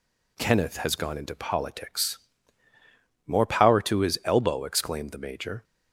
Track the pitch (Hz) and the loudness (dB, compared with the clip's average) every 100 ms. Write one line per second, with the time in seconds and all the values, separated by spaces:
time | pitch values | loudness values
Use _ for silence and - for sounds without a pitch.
0 | _ _ _ - - 113 80 - 80 - | _ _ _ -8 2 2 2 -4 -6 -4
1 | 78 73 71 - - 82 69 - - - | -6 -8 -10 -10 -4 -4 -4 -12 -12 -6
2 | - - _ _ _ _ _ _ _ _ | -6 -6 _ _ _ _ _ _ _ _
3 | _ _ - 90 110 - 110 110 - 104 | _ _ -2 0 2 6 8 8 2 0
4 | 95 78 - 107 101 69 69 - - 78 | 0 0 2 2 2 -2 -4 -4 -4 -8
5 | 73 71 67 65 - 117 _ _ _ | -8 -10 -12 -10 -10 -10 _ _ _